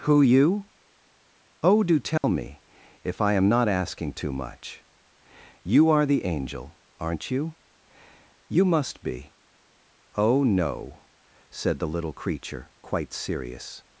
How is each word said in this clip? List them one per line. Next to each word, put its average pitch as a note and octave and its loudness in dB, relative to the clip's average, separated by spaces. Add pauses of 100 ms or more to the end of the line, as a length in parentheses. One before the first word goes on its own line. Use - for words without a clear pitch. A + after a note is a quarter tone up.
Who D3 6
you? C#3+ 4 (960)
Oh, G#3 4
do E3 2
tell D3 -2
me, C#2 -4 (400)
if F2 -4
I G#2 2
am G2 4
not A#2 2
asking F2+ -4
too D2 -6
much. B1+ -12 (800)
You D3 4
are D3+ 2
the C#3 0
angel, C#2+ -4 (200)
aren't E2 -4
you? D3+ -4 (920)
You F#3 2
must E3 -2
be." C2+ -8 (800)
"Oh, A#2 2
no," D2 -2 (480)
said E2 -2
the D#2+ -4
little D#2+ -4
creature, C#2+ -8 (100)
quite E2 -6
serious. B1+ -10 (160)